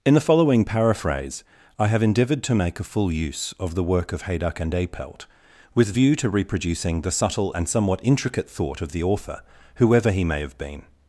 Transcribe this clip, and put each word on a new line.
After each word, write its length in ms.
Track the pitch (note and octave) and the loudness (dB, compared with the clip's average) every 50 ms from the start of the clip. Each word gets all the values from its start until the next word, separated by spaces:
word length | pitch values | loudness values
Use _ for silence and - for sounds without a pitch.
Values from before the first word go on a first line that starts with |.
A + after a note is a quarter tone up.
| _ | _
In 120 | C3+ C#3+ | 6 6
the 40 | D#3 | 6
following 460 | - - D#3+ D#3+ E3 D3 C3 A2+ G#2 | 6 4 4 4 4 4 4 4 2
paraphrase, 760 | - G#2+ A2+ A2+ A2+ G#2+ - - E2+ C#2 C2+ C2+ C#2 - - _ _ _ _ _ _ _ | 2 0 2 2 2 2 0 -2 -4 -4 -4 -6 -10 -12 -16 _ _ _ _ _ _ _
I 80 | - G#2+ | -2 0
have 160 | G#2 A2+ G#2+ | 2 2 2
endeavoured 400 | A2+ G#2+ G2+ A#2 B2 A#2+ D3+ C#3 - | 2 4 4 2 2 2 0 -4 0
to 100 | - B2 | 0 0
make 240 | G#2 F2+ E2+ - - | 2 0 0 -2 -6
a 40 | - | -10
full 280 | - - A2 G#2 F2+ | -6 -2 -2 -2 0
use 420 | D#2+ D#2 D#2+ C#2+ C#2 - - - - - | 0 -2 -2 -4 -4 -8 -10 -10 -8 -8
of 160 | F#2+ F2 E2 | -8 -6 -4
the 80 | F#2+ F2+ | -4 0
work 280 | E2+ F#2 F2+ E2+ - | 2 0 0 0 -2
of 120 | - - - | -8 -8 -6
Hayduck 360 | - F2+ D#2+ E2+ E2+ - - | -6 -4 -2 -4 -4 -4 -4
and 140 | E2+ D#2+ E2+ | -6 -4 -2
Apelt, 540 | F2+ F2+ F2+ - - C2+ C2+ - - - _ _ _ _ _ _ _ _ _ _ | -2 -4 -4 -6 -12 -12 -14 -14 -20 -20 _ _ _ _ _ _ _ _ _ _
with 180 | A#2+ A#2 G2+ | 2 2 2
view 240 | G2 A#2+ C3 C#3 D3+ | 2 2 4 4 2
to 140 | D3 - A2 | 2 0 0
reproducing 720 | F#2+ G2+ F#2 - - F2+ - F2 E2 - - F2+ E2 E2 | 0 0 0 0 -4 -4 -2 -4 -4 -2 -2 -2 -2 -2
the 100 | D#2 F#2 | -2 -4
subtle 400 | - - A2+ G2+ - - G2+ F#2 | -2 -2 -2 -2 0 -2 -4 -4
and 160 | - F2 E2+ - | -2 -4 -4 -2
somewhat 320 | - A#2 G#2 F#2+ F#2+ - | 0 0 0 0 0 0
intricate 480 | - A#2 C#3 C3 - B2 - A2 - - | 2 2 2 2 0 -4 -4 -4 -6 -6
thought 300 | - - F2 C#2 C2+ - | -6 -6 -6 -6 -4 -8
of 120 | F#2+ D#2 | -8 -6
the 120 | D#2+ E2+ E2 | -4 -4 -2
author, 380 | F#2 G#2 G2+ - - - - - _ - - - - - | -2 -2 -2 -4 -12 -14 -14 -16 _ -20 -20 -20 -20 0
whoever 340 | - B2+ A2 A#2 A#2+ G#2+ A2+ | 2 4 6 6 4 4 2
he 140 | F#2 F#2+ F2+ | 0 2 0
may 160 | E2 D#2 D2 | 0 0 -2
have 160 | D2 C#2 - | -4 -6 -8
been. 280 | - D2 C#2+ D2 C#2+ - - _ _ _ | -12 -12 -12 -12 -16 -18 -20 _ _ _